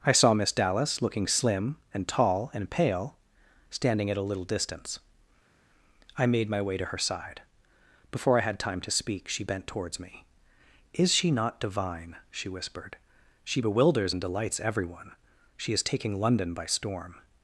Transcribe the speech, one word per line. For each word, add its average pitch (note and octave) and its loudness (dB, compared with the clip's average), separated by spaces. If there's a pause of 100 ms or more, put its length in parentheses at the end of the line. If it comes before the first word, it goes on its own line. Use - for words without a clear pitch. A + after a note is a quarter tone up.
I C#3 6
saw A#2+ 8
Miss G#2 2
Dallas, G#2+ 0
looking G#2+ 0
slim A2+ 0 (160)
and F#2+ -2
tall G#2 2
and G#2 -4
pale, A#2 0 (520)
standing G#2 0
at G2+ 0
a G2 -2
little G2 -4
distance. - -4 (1200)
I C3 4
made A#2 2
my G2+ 0
way F#2+ -2
to F2+ -4
her - -8
side. - -6 (720)
Before B2 4
I A2 2
had G#2+ -2
time F#2 -4
to - -8
speak - -4
she - -6
bent F#2+ -6
towards F2 -6
me. - -18 (680)
"Is F3 4
she F3 4
not A#2 0
divine?" F2+ -4 (140)
she - -8
whispered. F#2 -10 (460)
"She - -2
bewilders A2 4
and F#2 -2
delights F#2+ -2
everyone. G2+ -2 (460)
She - -2
is G#2 0
taking G#2+ -2
London G2+ 2
by E2+ -8
storm." F2 -6 (260)